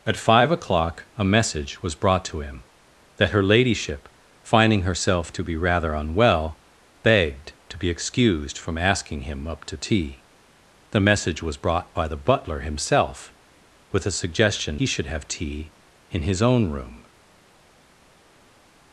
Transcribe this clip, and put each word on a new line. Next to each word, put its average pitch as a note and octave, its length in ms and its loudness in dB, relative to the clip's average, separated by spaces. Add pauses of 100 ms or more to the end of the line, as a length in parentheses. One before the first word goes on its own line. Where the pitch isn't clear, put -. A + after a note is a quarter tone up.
At A2 140 -2
five A#2+ 340 4
o'clock E2+ 540 -2 (100)
a G#2+ 80 -2
message F#2+ 600 0
was F2 100 -6
brought F#2 320 0
to E2 140 -10
him C2 260 -12 (520)
that G2 120 4
her G2+ 140 2
ladyship, G#2 640 2 (320)
finding A2 400 4
herself F2 520 0
to F#2+ 100 -6
be E2 120 -4
rather E2 380 0
unwell, D#2+ 640 2 (460)
begged E2+ 500 2 (160)
to - 80 -14
be F2+ 120 -2
excused E2+ 680 -2
from D#2+ 220 -8
asking E2+ 420 0
him C#2 240 -8
up E2 200 -10
to - 120 -12
tea. D2+ 460 -4 (680)
The - 120 2
message G2 420 2
was D#2 120 -6
brought F2 380 -4
by E2 140 -2
the D2+ 100 -8
butler D#2+ 440 -2
himself, D2+ 720 -2 (580)
with G2 160 -2
a G2 40 -2
suggestion F2+ 680 -2
he C3+ 60 0
should D#2 200 -4
have D2+ 220 -8
tea D2+ 420 -8 (400)
in F2 120 -4
his F#2 200 0
own A#2 280 2
room. B1 340 -10 (1900)